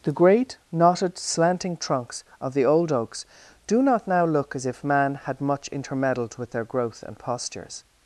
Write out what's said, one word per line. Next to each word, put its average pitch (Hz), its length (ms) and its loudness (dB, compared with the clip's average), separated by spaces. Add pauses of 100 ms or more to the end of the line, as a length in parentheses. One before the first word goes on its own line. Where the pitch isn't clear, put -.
The 160 80 0
great, 190 460 4 (140)
knotted, 175 460 2
slanting 175 600 -2
trunks - 460 -6 (160)
of 131 140 -6
the 135 120 4
old 156 260 4
oaks 117 340 -4 (420)
do 240 160 2
not 262 240 2
now 180 180 2
look 151 300 0
as 127 100 -6
if 127 180 -4
man 139 300 2
had 139 260 -8
much 139 280 -2
intermeddled 131 720 -4
with 123 140 -10
their 117 140 -4
growth 120 380 -4
and - 160 -14
postures. - 640 -8 (220)